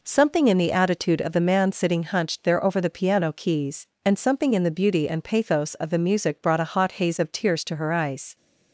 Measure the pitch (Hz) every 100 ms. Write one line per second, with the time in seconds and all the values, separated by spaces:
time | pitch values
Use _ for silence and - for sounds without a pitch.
0 | - - 294 339 269 185 175 185 185 175
1 | - 165 151 170 175 190 190 - 175 170
2 | 160 190 160 - - 170 190 190 175 -
3 | 185 202 160 - - 156 139 - - _
4 | 196 196 254 269 285 208 175 160 202 180
5 | 147 160 - 220 220 156 151 - 160 170
6 | 175 208 165 147 170 165 160 190 185 -
7 | 175 170 160 - 208 165 - 156 156 170
8 | 151 135 - - _ _ _